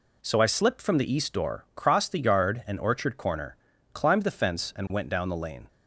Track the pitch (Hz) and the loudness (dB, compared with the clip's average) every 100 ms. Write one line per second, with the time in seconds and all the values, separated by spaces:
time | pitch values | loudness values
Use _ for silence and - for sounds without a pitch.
0 | _ _ - 110 110 - 220 - - 160 | _ _ -2 4 4 4 0 2 0 2
1 | 127 143 - 98 76 55 _ - 147 175 | 2 -2 -2 -2 -4 -4 _ -2 2 2
2 | - 180 120 98 92 120 - 98 104 120 | 2 0 4 4 2 -2 -6 -4 -2 -2
3 | 131 127 95 80 69 - _ _ _ - | -2 -4 -4 -4 -6 -14 _ _ _ -2
4 | 151 196 196 - 98 87 - - 95 98 | 2 2 0 -2 -2 -2 -8 -8 -4 -4
5 | 71 92 92 85 80 67 58 _ | -4 -4 -4 -4 -6 -10 -18 _